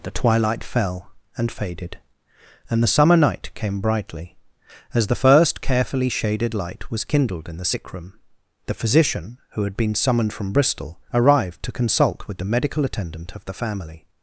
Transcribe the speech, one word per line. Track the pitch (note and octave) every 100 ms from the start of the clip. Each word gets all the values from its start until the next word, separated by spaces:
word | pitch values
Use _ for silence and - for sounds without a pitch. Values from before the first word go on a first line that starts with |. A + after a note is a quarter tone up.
The | -
twilight | - A#2+ A2+ A2 A#2
fell, | - B2 G2 F2+ - - _ -
and | A#2
faded; | - F#2+ F2 F2 - _ _ _ _ - - -
and | A2+
the | A#2
summer | - D3+
night | E3+ C#3+ - -
came | - G#2+ G2
brightly. | G#2+ A2 G2+ D#2 F2 - _ _ _ - _
As | B2 G2+
the | G2+
first | C3 C#3+ E3 -
carefully | - B2+ B2+ C3 B2+
shaded | - G#2+ G#2+ A#2
light | A2 F2 F#2 -
was | A2+
kindled | - D3 B2+ E2+ D#2+
in | E2
the | F#2
sick | - -
room, | F2+ E2+ - _ _ _ _ -
the |
physician, | - A2+ C3+ D#3 F#2 F2 B2 _
who | -
had | G2+
been | G2 G#2+
summoned | G#2 - A#2+ A2
from | - G2
Bristol, | A2 C#3 - D2 - -
arrived | B2 B2 C#3+ F#2+ -
to | -
consult | - A#2+ - C3 - -
with | F#2+
the |
medical | G2 A#2 D3 D#3
attendant | C3+ - F2 E2 E2+
of | -
the | -
family. | - A2+ G2+ D#2+ E2 _ _